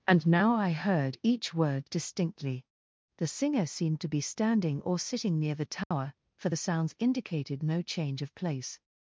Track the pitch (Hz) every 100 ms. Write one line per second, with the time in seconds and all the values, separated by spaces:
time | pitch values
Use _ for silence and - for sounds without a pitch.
0 | - 180 160 175 214 233 190 156 196 175
1 | 135 131 226 240 - 165 156 135 - 175
2 | - - 165 - 139 131 _ _ _ _
3 | _ _ 160 - 285 285 156 - 160 156
4 | 160 147 - - 220 226 170 139 - 175
5 | - 247 214 160 151 147 147 - 202 151
6 | 135 - _ _ 180 160 - 165 160 -
7 | 240 262 - 160 139 139 151 165 170 -
8 | 147 135 143 - 175 135 123 - _ _